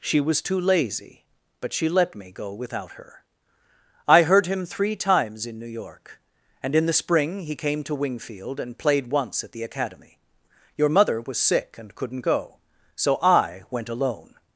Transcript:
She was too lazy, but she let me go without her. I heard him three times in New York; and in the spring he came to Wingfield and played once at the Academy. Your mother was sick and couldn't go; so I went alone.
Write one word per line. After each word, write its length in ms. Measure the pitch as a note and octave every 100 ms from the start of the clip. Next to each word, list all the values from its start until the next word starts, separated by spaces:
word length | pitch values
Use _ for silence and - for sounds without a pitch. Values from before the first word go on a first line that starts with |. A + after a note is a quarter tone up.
She 160 | - D3+
was 220 | C#3+ E3
too 180 | - F#3+
lazy, 680 | F3+ F#3 A#2 - G2+ - _ _ _ _
but 100 | B2
she 160 | - D#3+
let 280 | F3+ F3+
me 160 | G#2 F#2
go 200 | G2 G2+
without 420 | G#2 B2 A2+ F2+
her. 300 | - - - _ _ _ _ _ _ _ _ -
I 160 | E3
heard 240 | D#3 G3 E3+
him 180 | F#3+
three 320 | F3+ - G#3 G#3+
times 480 | G3 F3+ A2+ G#2+
in 120 | A#2 A2+
New 80 |
York; 540 | A#2 A2+ F#2+ E2 - - _ _ _ _
and 140 | C3+
in 120 | D3+ E3
the 40 |
spring 500 | D#3 - E3+ D3 G3
he 140 | D#3
came 300 | D3 D3+ D3+
to 100 | D3
Wingfield 680 | C#3+ C#3 A#2+ - G2+ G#2 C#3
and 180 | B2 A#2
played 340 | D3+ C#3+ B2
once 320 | C#3+ A#2 -
at 80 | G#2
the 100 | A2+
Academy. 580 | A2+ C3+ A2+ F2 D#2 _ _ _ _ _ _ -
Your 140 | D3
mother 320 | E3 G#3 A2+
was 180 | A#2+ A#2+
sick 380 | - E3 - -
and 180 | G#2+
couldn't 280 | - A#2+ B2+
go; 380 | E3 C3 - _ _ _ _
so 240 | - C#3+ C3+
I 420 | F3+ E3+ E2+ F#2 -
went 180 | B2 A2
alone. 480 | A#2 C3+ G#2 - _ _